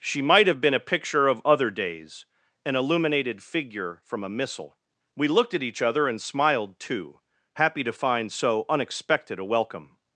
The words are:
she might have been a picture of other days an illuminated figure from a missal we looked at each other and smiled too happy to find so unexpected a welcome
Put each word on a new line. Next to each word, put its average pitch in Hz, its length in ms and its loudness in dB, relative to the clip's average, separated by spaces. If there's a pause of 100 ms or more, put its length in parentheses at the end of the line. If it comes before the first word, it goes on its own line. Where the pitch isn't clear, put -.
she 139 200 -4
might 185 240 8
have 156 120 2
been 139 140 4
a 127 60 2
picture 151 480 0
of 120 180 0
other 139 240 4
days 85 560 -8 (400)
an 139 100 -2
illuminated 139 680 0
figure 104 600 -6
from 107 200 -8
a 95 60 -6
missal 107 460 -8 (400)
we 147 120 0
looked 208 260 2
at 165 80 -2
each 120 180 -6
other 131 280 2
and 113 120 -4
smiled 135 600 -2
too 85 400 -8 (340)
happy 156 300 0
to 117 100 -2
find 120 380 -2
so 110 360 0
unexpected 143 680 -2
a 95 80 -8
welcome 98 520 -4 (180)